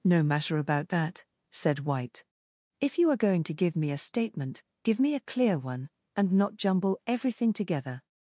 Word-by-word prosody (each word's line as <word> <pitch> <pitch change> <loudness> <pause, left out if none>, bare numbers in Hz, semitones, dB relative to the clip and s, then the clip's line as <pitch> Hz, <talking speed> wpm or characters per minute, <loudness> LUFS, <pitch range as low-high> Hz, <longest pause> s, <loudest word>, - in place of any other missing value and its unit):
"No 175 -4 +5
matter 150 +1 +1
about 150 +2 0
that," 170 -1 -2 0.3
said 150 -3 +1
White; 135 -3 -4 0.6
"if 280 +4 -1
you 340 -2 +6
are 280 - +3
going 195 -7 +3
to 165 - -4
give 170 +1 0
me 150 -2 0
a 140 - -3
statement, 170 - -3 0.2
give 225 0 +2
me 290 +2 +4
a 280 - -2
clear 245 -11 +1
one, 130 +1 -7 0.3
and 200 -2 +2
not 200 +2 +3
jumble 195 -1 +1
everything 235 -1 +1
together." 140 -11 -4
180 Hz, 185 wpm, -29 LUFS, 150-220 Hz, 0.6 s, you